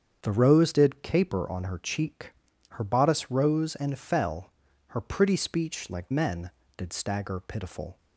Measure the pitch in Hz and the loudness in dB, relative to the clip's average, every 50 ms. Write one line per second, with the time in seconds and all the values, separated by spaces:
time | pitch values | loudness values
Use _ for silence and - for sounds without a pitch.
0 | _ _ _ _ - 117 101 107 123 135 151 160 165 160 - 147 147 139 139 _ | _ _ _ _ -4 -2 2 4 6 8 8 8 6 4 6 4 4 4 4 _
1 | - - - 170 190 - - 92 - - 92 92 90 95 92 87 - - - - | -8 0 0 0 0 0 -2 -4 -4 -4 -6 -6 -6 -6 -6 -8 -8 -6 -4 -4
2 | 156 - _ _ - - _ _ _ _ _ _ _ _ - - 104 98 120 123 | -4 -4 _ _ -20 -20 _ _ _ _ _ _ _ _ -8 -6 -4 0 4 4
3 | 139 156 156 - - - 123 131 143 151 151 160 160 156 - - 143 143 139 - | 4 4 4 0 -2 -2 0 2 2 2 2 0 -2 -4 -4 -4 -4 -4 -4 -6
4 | - - 180 160 107 85 78 85 85 - _ _ _ _ _ _ _ _ - 117 | -4 -2 0 0 0 0 -4 -6 -12 -16 _ _ _ _ _ _ _ _ -8 -8
5 | - _ - - 202 196 190 - - - - 165 165 160 - - - - - 87 | -6 _ 2 2 2 4 4 0 -2 -4 -4 -4 -4 -4 -8 -12 -10 -8 -8 -8
6 | 87 _ 135 147 160 123 87 87 85 90 _ _ _ _ _ - 92 87 - - | -6 _ -2 -2 0 -2 -2 -6 -8 -10 _ _ _ _ _ -10 -10 -8 -8 -8
7 | - 110 101 101 98 101 95 90 _ - - 110 95 87 - - 80 80 87 _ | -6 -4 -4 -4 -4 -6 -8 -8 _ -10 -10 -8 -8 -8 -8 -10 -10 -10 -12 _
8 | _ _ _ | _ _ _